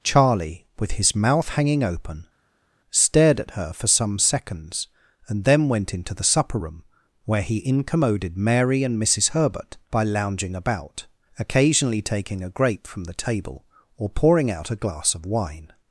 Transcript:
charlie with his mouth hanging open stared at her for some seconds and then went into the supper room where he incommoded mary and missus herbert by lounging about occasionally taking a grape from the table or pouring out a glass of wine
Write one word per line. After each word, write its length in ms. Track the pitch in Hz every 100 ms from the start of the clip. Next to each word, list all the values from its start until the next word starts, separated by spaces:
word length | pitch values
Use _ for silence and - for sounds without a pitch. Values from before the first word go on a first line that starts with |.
charlie 600 | - 143 131 107 80 82 _ -
with 140 | 107
his 220 | - 98
mouth 340 | 104 110 151 -
hanging 340 | - 147 147
open 420 | 110 85 - 78 - _ _ _ _ _ _
stared 500 | - - 156 160 127
at 120 | -
her 200 | - 82
for 160 | - 107
some 320 | - 107 101
seconds 680 | - 139 - 85 80 - - _ _ _ -
and 160 | 107
then 240 | 98 147 147
went 260 | 113 95
into 180 | 92 87
the 120 | -
supper 340 | - 160 - 113
room 280 | 80 80 - _ _ _ -
where 160 | 107
he 260 | - 110 135
incommoded 720 | 135 135 165 135 104 95 90
mary 460 | 107 120 127 135
and 160 | 131 113
missus 300 | 110 - -
herbert 480 | 160 147 92 - - _
by 140 | 113
lounging 500 | 110 104 101 95 92
about 520 | 92 104 101 71 - - _ _ -
occasionally 600 | 110 131 147 151 131 110
taking 420 | - 104 92 98
a 60 | 90
grape 380 | - 131 101 -
from 180 | -
the 80 | 85
table 520 | - - 110 87 65 _ _ _ _
or 120 | 107
pouring 420 | - 156 170 127
out 200 | 85 78
a 60 | 110
glass 380 | 107 76 -
of 120 | 82 87
wine 460 | 113 87 78 78 - _